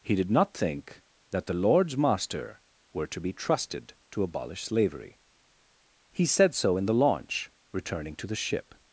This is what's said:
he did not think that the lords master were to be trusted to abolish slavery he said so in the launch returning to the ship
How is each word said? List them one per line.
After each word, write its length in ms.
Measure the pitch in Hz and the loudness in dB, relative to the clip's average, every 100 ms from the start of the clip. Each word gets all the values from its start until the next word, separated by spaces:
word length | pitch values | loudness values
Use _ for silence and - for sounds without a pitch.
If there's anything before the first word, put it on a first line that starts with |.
he 140 | - | 0
did 160 | 98 92 | 0 4
not 240 | 123 196 | 4 2
think 500 | - 90 71 - - _ _ _ | 0 -2 -2 -10 -20 _ _ _
that 160 | 95 - | -6 -2
the 60 | |
lords 440 | 87 101 160 180 135 | 2 4 4 2 0
master 640 | 143 98 - 76 58 - _ _ _ | 2 2 -2 -8 -10 -14 _ _ _
were 140 | - 76 | -6 -6
to 140 | - | -4
be 120 | 87 | -6
trusted 600 | - - 160 - - - _ _ | -6 -2 -2 -2 -10 -12 _ _
to 120 | - | -2
abolish 400 | 92 71 62 87 | -2 -2 -8 -10
slavery 560 | - 110 101 71 50 _ _ _ _ _ _ _ _ _ _ | -2 2 2 0 -14 _ _ _ _ _ _ _ _ _ _
he 140 | - | -2
said 300 | 170 - 190 | 0 4 4
so 220 | - 104 90 | 4 2 2
in 80 | |
the 80 | 98 | 2
launch 580 | 117 139 78 - - - _ _ | 4 4 2 -4 -8 -8 _ _
returning 440 | 95 - 82 78 | -8 -4 -6 -6
to 120 | 78 98 | -8 -6
the 80 | |
ship 400 | 107 - - - - _ | -6 -2 -4 -6 -20 _